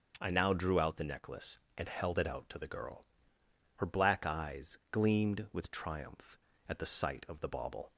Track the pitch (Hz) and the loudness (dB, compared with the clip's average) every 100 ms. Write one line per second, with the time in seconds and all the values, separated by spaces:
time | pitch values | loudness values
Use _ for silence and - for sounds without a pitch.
0 | _ - 95 90 98 92 92 90 80 - | _ -6 2 4 4 4 4 4 4 0
1 | 76 67 - - - - _ - 85 - | -6 -6 -8 -8 -6 -8 _ -8 -6 -2
2 | 90 85 76 - - 71 76 - 62 - | 0 0 0 -4 -10 -10 -8 -6 -8 -10
3 | - _ _ _ _ _ _ - 90 95 | -18 _ _ _ _ _ _ -4 -2 4
4 | 95 92 85 78 76 69 - - _ 110 | 4 4 0 -2 -4 -8 -10 -12 _ 4
5 | 107 107 104 101 107 90 - - 85 76 | 6 6 4 0 -4 -6 -6 -8 -6 -6
6 | 67 - - - _ _ - 85 80 - | -8 -14 -20 -20 _ _ -8 -2 2 2
7 | 69 69 - 82 - 64 60 53 - | 2 -2 -10 -8 -6 -4 -4 -6 -10